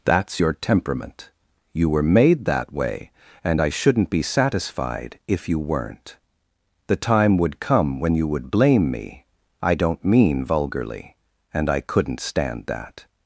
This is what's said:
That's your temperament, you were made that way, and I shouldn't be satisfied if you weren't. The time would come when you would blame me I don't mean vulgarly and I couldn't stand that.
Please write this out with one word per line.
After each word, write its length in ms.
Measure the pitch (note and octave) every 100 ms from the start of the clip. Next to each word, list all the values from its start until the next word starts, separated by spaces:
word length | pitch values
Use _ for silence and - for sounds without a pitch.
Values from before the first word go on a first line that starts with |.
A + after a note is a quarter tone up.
That's 360 | - F2+ - -
your 140 | E2
temperament, 760 | D#2 - G2+ D2+ C2 - - - _ _ _ _
you 160 | E2 E2
were 140 | D2+
made 420 | D#2 G2+ C#3+ E3
that 280 | F#2+ C2+ A#1+
way, 380 | D2 B1+ G1+ - _ - -
and 180 | F2+ E2
I 100 | D2+
shouldn't 420 | - C#3+ A#2 F#2+
be 120 | E2+
satisfied 960 | - - C3+ F#2+ - - B1+ A#1 A#1 - -
if 220 | F#2 -
you 100 | E2
weren't. 580 | D2+ D2 A1+ - - - _ _ _ _ _ _ -
The 100 | G2
time 400 | - A2 G#2+ F#2
would 220 | E2+ -
come 400 | - C3 D2+ C2+
when 160 | E2
you 120 | E2 D#2
would 240 | D2 B1+
blame 400 | G#2 C#3 B2+ D2+
me 340 | A#1 G1+ - _ _ _ _
I 120 | F2+
don't 300 | F2 E2 D#2+
mean 400 | F#2 A#2+ F#2+ C2+
vulgarly 720 | B1+ D#2+ C#2+ C#2 A1+ G#1+ - _ _ _ _
and 160 | D#2 D2
I 120 | C#2+
couldn't 400 | - G#2 D2 B1
stand 460 | - - C2+ A1+ -
that. 400 | A1 - - _ _